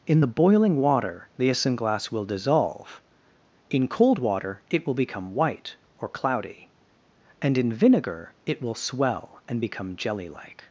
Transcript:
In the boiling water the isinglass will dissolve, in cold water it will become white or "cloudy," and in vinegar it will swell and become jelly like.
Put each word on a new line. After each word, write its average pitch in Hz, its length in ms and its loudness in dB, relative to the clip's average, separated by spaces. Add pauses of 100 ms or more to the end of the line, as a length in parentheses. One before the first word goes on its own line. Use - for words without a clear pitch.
In 156 160 6
the 147 80 6
boiling 190 500 4
water 120 600 0
the 127 120 2
isinglass 117 600 -2
will 110 140 -4
dissolve, 104 760 -2 (680)
in 131 180 0
cold 240 320 2
water 98 520 -4
it 160 160 -2
will 135 80 -4
become 101 400 -6
white 143 420 -4 (220)
or 110 100 -8
"cloudy," 113 640 -6 (720)
and 139 160 2
in 120 160 0
vinegar 123 600 2 (120)
it 156 160 -4
will 117 140 -6
swell - 720 -4
and 117 140 -4
become 101 360 -6
jelly 101 340 -6
like. - 420 -18